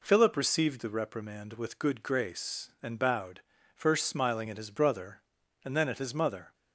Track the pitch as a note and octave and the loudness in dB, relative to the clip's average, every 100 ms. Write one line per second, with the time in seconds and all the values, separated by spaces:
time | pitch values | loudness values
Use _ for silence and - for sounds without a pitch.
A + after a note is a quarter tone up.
0 | - G#3 A3+ D#3 C3 - D#3+ B2+ A2+ A2 | 6 8 8 4 0 2 2 0 -4 -4
1 | G#2+ A#2 G#2 G#2 G#2 A2 A#2 - D3 A#2+ | -4 -6 -8 -10 -10 -6 -8 0 -2 0
2 | - C3 G2+ E2+ - - - _ A#2+ A2+ | -2 -2 -2 -6 -8 -10 -12 _ -10 0
3 | B2+ A#2 F#2 F#2 _ _ _ _ D#3 D#3 | 0 0 -4 -14 _ _ _ _ 2 2
4 | - D3 B2 A2+ A2 G#2 G#2+ G2+ D3 G2+ | 0 0 0 0 -4 -8 -10 2 2 2
5 | F#2 - _ _ _ _ C3+ C#3+ D3 A2 | -8 -16 _ _ _ _ -4 0 0 -2
6 | C3 C#3+ D#3 F#2+ E2+ _ _ | -4 0 -2 -2 -14 _ _